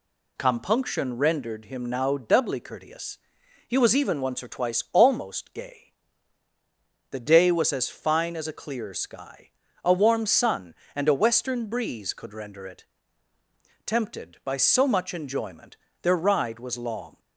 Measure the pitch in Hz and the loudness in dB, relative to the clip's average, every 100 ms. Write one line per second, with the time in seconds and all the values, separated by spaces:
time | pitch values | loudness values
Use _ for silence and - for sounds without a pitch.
0 | _ _ _ - 131 117 - 240 254 - | _ _ _ 0 0 0 0 0 0 -4
1 | 131 120 147 160 120 110 107 131 120 120 | -4 0 0 0 -4 -8 -8 -8 -4 -2
2 | 135 143 117 214 226 135 - 104 98 - | 0 -2 4 2 4 -6 -6 -14 -14 -14
3 | - - _ _ _ _ _ 254 233 247 | -14 -14 _ _ _ _ _ 4 4 4
4 | 240 147 131 127 120 - 120 117 - 175 | 2 0 -2 -4 -10 -4 -4 -4 0 6
5 | 254 143 98 - - - 95 - _ _ | 6 6 -6 -10 -10 -12 -12 -16 _ _
6 | _ _ _ _ _ _ _ _ _ _ | _ _ _ _ _ _ _ _ _ _
7 | _ 135 117 165 180 170 156 135 - - | _ -8 6 6 6 2 0 -2 -6 -4
8 | 156 156 170 170 151 147 - 131 104 92 | 0 0 0 -6 -8 -10 -8 -6 -6 -8
9 | - - 90 - - _ _ _ - 180 | -10 -12 -16 -20 -20 _ _ _ 2 4
10 | 214 226 214 - 240 123 90 - - 143 | 4 4 0 0 0 -2 -6 -20 -10 0
11 | 143 139 220 233 - 247 220 240 214 117 | 2 4 4 2 -2 -4 -2 -2 -2 -4
12 | 98 - 113 104 104 98 95 90 _ _ | -8 -10 -10 -10 -10 -10 -12 -14 _ _
13 | _ _ _ _ _ _ _ _ - 226 | _ _ _ _ _ _ _ _ -4 -2
14 | 220 - 85 - - 135 - - 269 202 | -2 -8 -12 -10 -6 -2 0 2 2 2
15 | 175 175 143 131 104 80 107 - _ _ | -2 -8 -4 -4 -6 -10 -20 -20 _ _
16 | 170 180 180 190 120 113 123 120 120 107 | 0 2 2 0 -2 -6 -8 -6 -6 -6
17 | 82 _ _ | -10 _ _